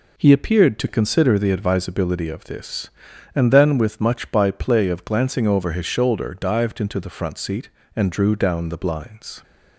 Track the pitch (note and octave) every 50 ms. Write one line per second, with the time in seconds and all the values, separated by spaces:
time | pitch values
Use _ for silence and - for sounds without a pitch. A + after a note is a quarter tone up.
0 | _ _ _ _ - C#3+ C#3 C#3 - - A3 A3 F#3 C#3 A2 - - - - A#2+
1 | G#2+ - - E3+ D#3 C3+ A2 G2 G#2 G2 F#2+ F#2 G2+ F#2 F#2 F#2 - - F2+ G2+
2 | F#2 F2+ F2+ E2+ E2+ D#2 D#2 - - - - - - - - - - - _ _
3 | - - - - - - _ C#3+ B2+ A#2+ B2+ C#3 D3 D3+ C#3+ B2 A2+ G#2+ - _
4 | G#2+ A2+ B2+ - - - - G#2+ G2+ G2 G2 _ - - A#2+ A2+ G2+ F#2 F2 E2+
5 | - - A2 A2 C3 C3 - C3+ A2+ G#2+ G2+ G2 F2+ F2 D#2+ F2+ E2+ - - -
6 | B2 B2+ A2+ F2+ B1 B1 - G2 - F#2 G#2 A#2 A#2+ A2+ - - G#2+ G2+ - G2+
7 | F2 F#2+ - - F2+ D#2 - - - - G2 A2+ - - _ _ _ _ _ -
8 | G2+ F#2 - - G2 G#2 G#2+ G2+ - F#2 E2+ E2+ E2+ E2 E2+ E2 - F2+ D#2+ D#2
9 | D2 - G#2+ A2 - - - - _ _ _ _ _ _ _